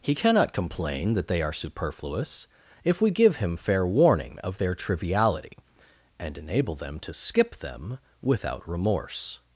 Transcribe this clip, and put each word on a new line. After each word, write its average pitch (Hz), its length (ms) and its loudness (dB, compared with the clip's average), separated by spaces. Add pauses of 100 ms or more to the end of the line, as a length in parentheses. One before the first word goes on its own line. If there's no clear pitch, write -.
He 147 140 0
cannot 226 380 4
complain 82 600 -2
that 92 140 0
they 87 140 2
are 76 120 -2
superfluous 80 920 -6 (360)
if 175 180 2
we 214 100 4
give 220 240 6
him 87 220 0
fair 95 280 2
warning 95 540 4
of - 180 -6
their 90 160 0
triviality, 92 840 0 (600)
and 76 200 -8
enable 80 380 -2
them 73 240 -8
to - 140 -10
skip - 440 0
them 76 420 -10 (220)
without 113 460 -2
remorse. 87 760 -2 (140)